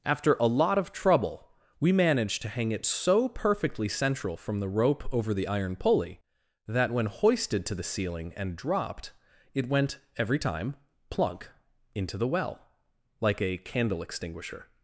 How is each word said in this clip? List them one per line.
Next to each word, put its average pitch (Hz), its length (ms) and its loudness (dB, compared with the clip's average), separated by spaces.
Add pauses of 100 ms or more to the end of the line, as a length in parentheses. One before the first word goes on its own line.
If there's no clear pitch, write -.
After 143 360 2
a 120 80 4
lot 160 320 4
of 180 120 -4
trouble, 117 580 2 (300)
we 170 120 6
managed 156 500 4
to 107 60 -6
hang 113 240 -2
it 104 140 -4
so 220 420 2
perfectly 185 600 0
central 131 480 -2
from 104 240 -4
the 98 80 -2
rope 113 440 2
over 110 220 0
the 95 140 0
iron 95 280 -2
pulley, 101 440 0 (460)
that 117 240 0
when 117 160 0
hoisted 208 600 0
to - 80 -4
the 87 100 -6
ceiling 85 520 -6
and 92 200 -4
dropped, 151 560 -6 (420)
it 127 140 -2
went 139 300 0 (180)
every 120 220 0
time 104 380 -4 (340)
plunk 92 400 -2 (440)
into 95 220 -4
the 113 120 0
well, 156 380 -4 (540)
like 107 220 0
a 92 160 -2
candle 104 440 -2
extinguisher. - 680 -10 (140)